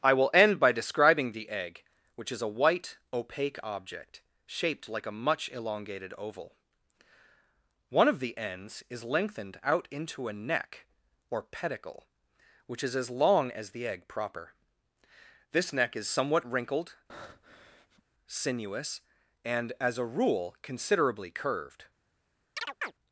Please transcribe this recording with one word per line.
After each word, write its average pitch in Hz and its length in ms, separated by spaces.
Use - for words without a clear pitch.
I 135 100
will 135 200
end 190 260
by 131 120
describing 143 600
the 107 180
egg, 90 340
which 117 160
is 113 100
a 117 60
white, 139 500
opaque 139 500
object, 95 600
shaped - 420
like 110 180
a 107 60
much 131 380
elongated 104 680
oval. 98 380
One 175 180
of 202 120
the 123 180
ends 98 500
is 117 160
lengthened 131 580
out 156 280
into 143 380
a 107 40
neck 113 540
or 110 120
pedicle, - 640
which 117 160
is 127 140
as 123 140
long 143 400
as 104 220
the 120 140
egg 92 220
proper. 101 460
This 175 200
neck 123 240
is 104 120
somewhat 143 420
wrinkled, 131 460
sinuous 120 760
and 120 380
as 123 160
a 123 80
rule 117 560
considerably 123 680
curved. 90 540